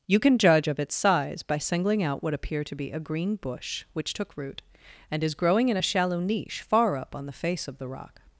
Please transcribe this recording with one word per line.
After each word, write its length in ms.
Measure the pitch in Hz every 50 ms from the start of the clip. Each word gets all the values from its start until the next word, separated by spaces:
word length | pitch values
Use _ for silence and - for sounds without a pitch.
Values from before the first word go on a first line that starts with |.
| _
You 120 | - 185 214
can 180 | - 277 262
judge 300 | 226 - 175 160 156 147
of 120 | 160 143 -
its 160 | 147 - -
size 480 | - - 202 185 151 139 143 147 - -
by 140 | - 151
singling 460 | 151 - - 175 170 180 202 214 214 185
out 180 | 147 139 -
what 120 | - 160 151
appear 300 | 143 - - 160 147 147
to 120 | - 151
be 160 | 143 143 -
a 80 | - 160
green 360 | 156 - 151 160 175 196 214
bush 500 | 196 - 131 123 - - - - - - _ _
which 200 | 160 - - -
took 220 | - 208 _ -
root 260 | - 139 135 135 - _ _ - - - - - - - _
and 140 | 151 156 156
is 120 | 156 151
growing 340 | - 180 170 185 220 254 254
in 80 | 220
a 60 | 185
shallow 380 | 175 - - 190 180 180 180 175
niche 440 | 175 190 226 196 - - - - - _
far 280 | - 226 233 208 147
up 180 | 131 131 - -
on 120 | 143 139
the 60 | 143
face 360 | 135 - - 170 180 160 - -
of 100 | 131 -
the 100 | 135 127
rock. 340 | 131 135 - - _ - _ - _